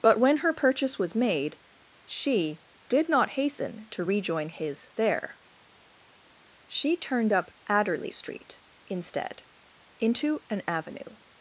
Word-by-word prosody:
But 225 -1 +8
when 270 +5 +7
her 330 +1 +3
purchase 265 -2 +2
was 180 -1 -2
made, 190 - +1 0.5
she, 170 - 0 0.2
did 295 +6 +3
not 280 -6 +4
hasten 270 -6 -2
to 180 - -3
rejoin 175 -5 0
his 155 -3 -6
there. 220 -1 0 1.3
She 310 +4 +2
turned 235 - +1
up 180 -2 +2 0.2
Adderley 210 0 +2
Street, - - -9 0.2
instead, 180 -3 -5 0.6
into 265 +6 +2
an 210 -4 -3
avenue. 165 -2 -5
220 Hz, 120 wpm, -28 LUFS, 180-270 Hz, 1.3 s, But